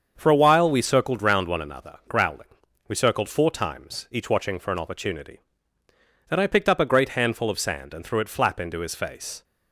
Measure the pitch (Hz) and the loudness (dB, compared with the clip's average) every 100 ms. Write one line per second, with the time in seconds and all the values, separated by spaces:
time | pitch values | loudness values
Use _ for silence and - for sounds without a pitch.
0 | _ _ 156 147 147 160 170 135 - 135 | _ _ 4 6 8 8 4 2 2 0
1 | - 120 104 101 87 85 76 65 - - | 2 0 2 2 0 -4 -6 -12 -18 -20
2 | _ 113 90 71 - _ _ _ _ 107 | _ 0 0 -4 -20 _ _ _ _ 0
3 | 123 110 104 - 156 - 92 69 - - | 2 0 -4 0 0 0 -6 -6 -14 -14
4 | - 117 - 107 - 92 - 87 80 92 | -8 -8 -2 -2 -2 -6 -4 -6 -6 -6
5 | 107 78 69 - _ _ _ _ _ _ | -6 -8 -12 -20 _ _ _ _ _ _
6 | _ _ _ 160 196 208 - 185 147 131 | _ _ _ -2 2 2 2 2 4 4
7 | 135 - 120 113 110 98 - 76 67 80 | 2 0 0 0 -4 -2 -4 -6 -10 -14
8 | - 113 110 - 117 - 85 82 85 - | -4 -4 -2 0 -2 0 -8 -6 -8 -6
9 | 78 - - - _ _ _ | -8 -8 -14 -14 _ _ _